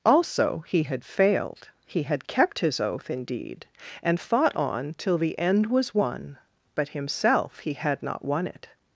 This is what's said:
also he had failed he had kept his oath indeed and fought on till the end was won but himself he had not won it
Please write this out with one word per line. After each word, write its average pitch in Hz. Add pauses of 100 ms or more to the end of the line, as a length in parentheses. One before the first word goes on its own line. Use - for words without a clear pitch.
also 214
he 160
had 127
failed 190 (160)
he 160
had 143
kept -
his 156
oath 104
indeed 127 (340)
and 170
fought 277
on 139
till 180
the 160
end 196
was 254
won 143 (360)
but 147
himself -
he 147
had 143
not -
won 147
it - (280)